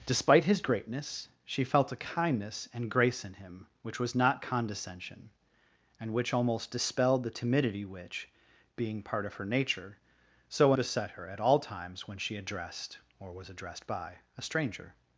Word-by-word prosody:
Despite 135 +5 +7
his 200 0 +4
greatness, 135 +6 -3 0.2
she 135 - -1
felt 135 +1 +4
a 125 - -6
kindness 125 -10 -2
and 120 -1 -5
grace 125 +1 +3
in 100 -2 -12
him 95 0 -17 0.2
which 110 +1 -7
was 120 0 -2
not 125 0 +4
condescension, 105 -7 -5 0.7
and 110 -1 -7
which 120 +1 0
almost 120 -2 +1
dispelled 125 +1 +3
the 115 - -3
timidity 120 -4 0
which, 95 -2 -9 0.5
being 110 -3 -4
part 105 0 -3
of 105 - -9
her 100 - -7
nature, 105 -4 0 0.5
so 135 - +7
beset 130 -2 0
her - - -12
at - - -11
all - - +6
times 90 +2 -10
when 105 -2 -11
she 105 +2 -3
addressed 100 0 -7 0.2
or 95 -2 -14
was 95 0 -13
addressed 95 -2 -11
by - - -6 0.2
a - - -11
stranger. - - -3
115 Hz, 165 wpm, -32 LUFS, 100-125 Hz, 0.7 s, Despite